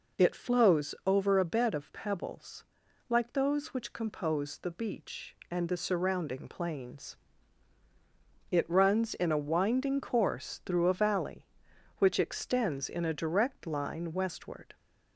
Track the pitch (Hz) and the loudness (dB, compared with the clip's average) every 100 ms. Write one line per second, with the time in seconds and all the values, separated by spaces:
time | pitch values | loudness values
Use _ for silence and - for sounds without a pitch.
0 | _ - 180 - - 247 226 156 147 - | _ 4 4 4 0 6 6 6 0 -4
1 | - 196 196 196 175 220 240 147 - - | 0 2 4 2 2 0 0 -2 -8 -10
2 | 208 196 - - - - - _ _ _ | -4 -4 -4 -8 -16 -18 -20 _ _ _
3 | _ 240 233 277 277 294 285 254 - - | _ 0 0 0 0 0 -2 -8 -8 -6
4 | 226 - 165 156 143 - 180 - 226 160 | -6 -2 0 0 -2 -6 -8 -4 -6 -6
5 | - - - _ - 175 170 180 - 175 | -10 -14 -14 _ -8 -4 -2 -2 -2 0
6 | 185 185 156 135 131 - 170 147 123 143 | 0 0 -2 -6 -8 -6 -4 -4 -8 -12
7 | - - _ _ _ _ _ _ _ _ | -16 -18 _ _ _ _ _ _ _ _
8 | _ _ _ - - 175 - 175 196 214 | _ _ _ -20 0 0 4 4 4 4
9 | 226 - 170 151 147 165 202 254 269 277 | 0 -2 0 0 2 0 2 0 0 -2
10 | - 240 180 127 - - - 175 175 185 | 0 2 2 0 -8 -10 -2 2 2 2
11 | 214 202 139 - _ _ - - - _ | 0 0 -4 -8 _ _ -20 -20 -20 _
12 | 190 - 165 - - 254 214 135 - 175 | 2 4 -2 -4 -2 0 0 -2 -6 -4
13 | 170 156 160 180 262 - 165 147 143 147 | -2 -2 0 0 0 -4 -6 -4 -4 -4
14 | 170 170 185 - - - - - _ _ | -6 -2 -4 -6 -12 -14 -16 -20 _ _
15 | _ | _